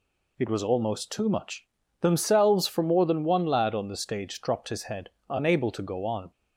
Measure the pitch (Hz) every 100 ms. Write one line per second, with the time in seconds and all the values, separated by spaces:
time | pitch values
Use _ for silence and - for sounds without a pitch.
0 | _ _ _ _ 117 110 101 123 110 104
1 | - - 220 131 - - _ _ _ _
2 | 175 170 - 214 208 202 - - 165 170
3 | 165 160 156 180 165 135 110 104 101 98
4 | - 104 95 - - 117 - 107 - 101
5 | 92 _ _ 139 151 170 123 - 95 92
6 | 104 110 90 _ _